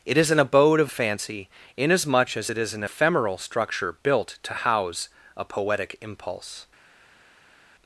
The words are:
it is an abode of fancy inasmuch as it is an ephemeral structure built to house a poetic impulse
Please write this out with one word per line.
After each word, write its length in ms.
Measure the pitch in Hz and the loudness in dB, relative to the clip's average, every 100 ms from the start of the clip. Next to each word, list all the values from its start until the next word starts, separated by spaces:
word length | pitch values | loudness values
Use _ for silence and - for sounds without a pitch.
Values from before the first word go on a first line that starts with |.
it 140 | - 131 | 2 2
is 140 | 156 | 4
an 80 | 156 | 4
abode 400 | 135 139 151 156 | 6 6 6 4
of 120 | 143 | 0
fancy 600 | - 113 104 - 107 95 - - | 0 -2 -2 -6 -10 -14 -20 -16
inasmuch 640 | - 143 180 151 127 123 113 | -4 0 2 4 2 2 -2
as 140 | 107 | -4
it 100 | 110 | -4
is 160 | 107 | -4
an 100 | 107 | -4
ephemeral 560 | 101 - 156 170 110 92 | -8 0 2 2 0 -4
structure 580 | - 117 107 - 92 - | -6 -4 -4 -4 -6 -2
built 380 | 139 131 95 - | 0 0 -2 -12
to 120 | - | -10
house 540 | - 123 110 90 - - _ - - | -4 0 0 0 -6 -12 _ -20 -12
a 80 | 98 | -8
poetic 540 | - 101 104 92 - | -4 -2 -2 -4 -10
impulse 640 | 110 101 - 95 - - - _ _ _ _ _ _ _ _ _ _ _ | -14 -10 -10 -10 -14 -18 -20 _ _ _ _ _ _ _ _ _ _ _